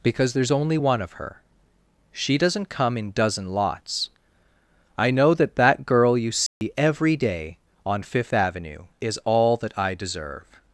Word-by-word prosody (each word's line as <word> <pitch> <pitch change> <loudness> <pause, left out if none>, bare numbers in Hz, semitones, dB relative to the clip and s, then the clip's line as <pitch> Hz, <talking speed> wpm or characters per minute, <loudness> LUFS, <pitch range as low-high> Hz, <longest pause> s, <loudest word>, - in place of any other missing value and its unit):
Because 120 +1 +1
there's 130 -1 0
only 150 +3 +1
one 135 -6 +1
of - - -10
her. - - -13 0.7
She 140 +1 0
doesn't 180 +4 0
come 120 -3 -1
in 105 -3 -7
dozen 100 -3 -1
lots. 100 +1 -2 0.9
I 125 - +3
know 140 +5 +5
that 155 -4 0
that 125 - +4
girl 120 -1 +4
you 115 -1 -2
see 110 0 -2
every 155 +2 +2
day 85 - -4 0.3
on 100 0 -3
Fifth 120 -3 -3
Avenue 90 -3 -2 0.2
is 110 -3 -4
all 115 +1 +4
that 110 -2 -9
I 95 -1 -1
deserve. 90 -6 -10
120 Hz, 160 wpm, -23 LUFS, 100-135 Hz, 0.9 s, know